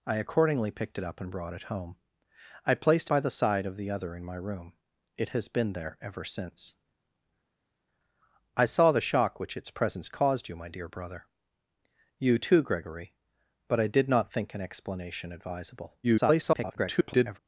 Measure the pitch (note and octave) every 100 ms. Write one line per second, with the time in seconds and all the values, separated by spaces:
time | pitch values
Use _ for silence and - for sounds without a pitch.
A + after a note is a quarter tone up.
0 | - A2 G#2+ - D#3 C#3+ G#2+ - A2 -
1 | F2+ - F#2 F#2+ E2+ F2 - G#2 F2 -
2 | _ _ _ _ - - - B2+ - D#3+
3 | - D3 C3+ - A2+ G2+ F#2+ F#2+ G2+ G2+
4 | F2+ F2 F2 F2+ G2 F#2+ E2+ _ _ _
5 | _ - A2+ A#2+ - B2 A2 F2+ D#2 -
6 | G2+ F#2+ E2 - F2 - - _ _ _
7 | _ _ _ _ _ _ _ _ _ _
8 | _ _ _ _ _ - B2 - E3 C3+
9 | - C3+ G#2+ - F#2+ - - - A2 F#2+
10 | - - C#3+ C3 - E2 E2+ F2+ E2 F#2
11 | F2+ F2 _ _ _ _ _ _ _ _
12 | _ _ C3 A#2 - E3+ C3 F2 D#2+ E2
13 | F2 _ _ _ _ _ _ A#2 A2 C3+
14 | C3+ B2 G#2+ - G#2 G#2 F#2 - - F#2
15 | F2 - F2 F2 F#2 F2 - - - _
16 | A#2+ A2 B2 D#3+ - - G2+ - F#2 -
17 | - B2 A#2 G2+